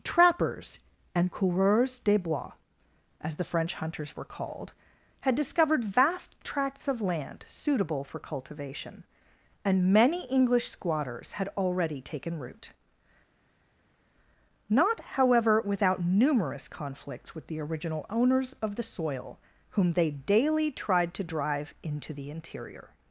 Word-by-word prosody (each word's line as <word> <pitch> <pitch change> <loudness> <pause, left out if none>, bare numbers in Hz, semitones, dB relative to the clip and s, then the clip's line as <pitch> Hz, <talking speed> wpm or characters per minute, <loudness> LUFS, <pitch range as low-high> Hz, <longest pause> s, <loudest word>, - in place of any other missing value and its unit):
Trappers, 350 0 +4 0.3
and 175 +1 +2
coureurs 205 +7 +3
des 210 -3 +4
bois, 165 -6 -4 0.7
as 155 0 -5
the 180 - -2
French 165 +1 -1
hunters 160 -2 -6
were - - -8
called, - - -9 0.5
had 260 -3 +2
discovered 305 0 +3
vast 260 - +2
tracts 275 0 -3
of 260 -4 -1
land 175 -8 -3
suitable 195 - -1
for 140 - -9
cultivation, 140 -1 -8 0.6
and 190 -1 +3
many 260 +12 +5
English 250 -2 +3
squatters 150 -8 -4
had 195 -1 -3
already 180 -7 -1
taken 155 +4 -6
root, 125 -3 -11 2.0
not, 335 - +3
however, 235 -4 +4
without 195 -3 +1
numerous 185 - +2
conflicts 140 -2 -9
with 160 - -11
the 155 -1 -5
original 155 0 -4
owners 255 +3 +2
of 210 -2 -2
the 235 - -2
soil, 155 - -4 0.3
whom 180 -4 +3
they 165 -2 +2
daily 255 - +2
tried 180 -8 +1
to 195 - -3
drive 150 -3 -3
into 150 0 -6
the 140 0 -9
interior. 160 +2 -10
185 Hz, 125 wpm, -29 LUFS, 155-245 Hz, 2.0 s, many